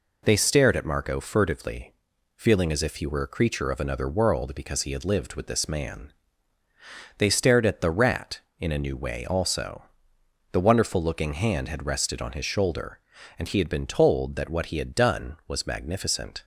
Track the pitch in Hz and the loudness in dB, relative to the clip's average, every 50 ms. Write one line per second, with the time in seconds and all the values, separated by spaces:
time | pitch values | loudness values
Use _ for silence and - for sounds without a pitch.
0 | _ _ _ _ _ - 107 98 - - - 143 139 117 95 80 - 78 73 71 | _ _ _ _ _ 2 2 4 2 4 6 6 6 6 4 2 -2 -2 -2 -2
1 | - - 65 69 - - - 110 101 82 76 - - - 58 60 - - _ _ | -2 -2 -4 -4 -6 0 2 2 2 2 0 -4 -6 -8 -8 -8 -12 -16 _ _
2 | _ _ _ _ _ _ _ _ - 117 110 92 90 80 76 71 80 76 - - | _ _ _ _ _ _ _ _ 4 4 4 4 4 0 0 0 -2 -4 -4 -4
3 | 80 71 73 71 69 - - - 120 117 - - 71 65 67 - 73 69 69 65 | -6 -4 -2 -4 -4 -4 0 0 0 0 0 -2 -2 -4 -2 -2 -2 -4 -2 -4
4 | 65 67 78 101 113 110 82 65 64 64 67 73 - - 73 - - 67 69 69 | -4 -4 0 0 2 2 2 0 -2 -6 -8 -12 -8 -6 -6 -4 -4 -4 -6 -4
5 | - 90 - - - - - - - - - - - - 80 151 - 113 98 - | -2 0 -2 -2 -2 -2 -4 -4 -2 -2 -4 -4 -2 -2 -4 -4 -4 -6 -10 -12
6 | - - _ _ _ _ _ _ _ _ _ _ _ _ _ _ - - - - | -16 -18 _ _ _ _ _ _ _ _ _ _ _ _ _ _ -20 -20 -18 -18
7 | - - _ - 104 101 - - - 135 123 123 110 104 - - - 82 82 98 | -20 -20 _ 0 2 2 2 4 6 6 6 6 6 4 2 2 0 0 2 4
8 | 123 123 - - - _ - - _ _ _ _ - 82 76 73 71 69 67 62 | 2 2 2 -2 -6 _ -14 -14 _ _ _ _ -4 -2 -2 -2 -2 -4 -6 -6
9 | 67 62 58 60 - - 92 92 90 - - - 53 50 - - - _ _ _ | -6 -6 -6 -6 -4 -2 0 0 0 0 -2 -2 -4 -8 -10 -14 -18 _ _ _
10 | _ _ _ _ _ _ _ _ _ _ - 92 90 107 117 117 107 - - 95 | _ _ _ _ _ _ _ _ _ _ -2 4 6 6 6 6 4 4 2 0
11 | 80 80 82 - 80 76 71 76 104 117 95 71 64 71 80 65 67 71 67 65 | 0 0 0 0 -2 -2 -2 -2 0 0 0 -2 -2 -4 -6 -6 -4 -4 -2 -2
12 | - - 76 - 62 60 65 73 - - - 107 98 90 76 - - - - _ | -2 -4 -4 -6 -6 -6 -6 -6 -6 -2 0 0 0 0 0 -4 -8 -10 -12 _
13 | _ _ _ - - - - - - - - 104 87 73 80 71 69 - - - | _ _ _ -20 -20 -20 -8 -8 -6 0 2 0 2 2 -2 -4 -4 -4 2 4
14 | 160 151 82 65 67 69 71 76 69 67 80 82 80 - 80 76 65 64 65 - | 4 4 4 2 -2 -4 -4 -6 -4 -2 -2 -4 -4 -2 -4 -6 -6 -4 2 2
15 | 120 120 87 50 55 62 71 _ _ - 71 69 - - 58 - 62 73 90 - | 2 2 2 -2 -8 -12 -14 _ _ -8 -8 -6 -4 -6 -6 -6 -6 -6 -6 -4
16 | - - - - 57 50 - - _ | -2 -4 -4 -4 -6 -12 -14 -16 _